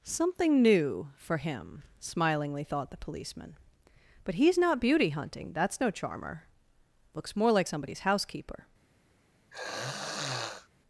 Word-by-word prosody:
"Something 330 -5 +3
new 170 -10 +4
for 165 +4 -3
him," 150 -2 -8 0.2
smilingly 150 -3 -1
thought 145 -3 -5
the - - -15
policeman. - - -11 0.7
"But 190 - -5
he's 345 - +6
not 340 -6 +4
beauty 250 - +4
hunting; 145 -2 -9
that's - - -1
no - - +2
charmer. - - -9 0.7
Looks 155 - -10
more 225 +3 +4
like 195 -6 +3
somebody's 145 -4 -7
housekeeper." 200 +1 -2
185 Hz, 115 wpm, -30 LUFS, -, 0.7 s, he's